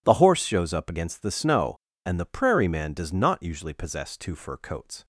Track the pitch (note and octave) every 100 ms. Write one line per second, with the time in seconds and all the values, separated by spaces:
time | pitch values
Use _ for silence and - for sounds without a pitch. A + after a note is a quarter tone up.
0 | - G2+ F#3 E3+ - G2 E2 E2 - E2
1 | E2+ - G#2 - D#3 C#3 C2+ - _ _
2 | - F2 F2 - C4 G3 F#2+ D#2+ D2+ D2+
3 | D#2+ F#2 C#3 F3+ E2+ D2+ D#2+ D2 D#2+ D#2
4 | C#2 - - D#2+ - C#2 - - - -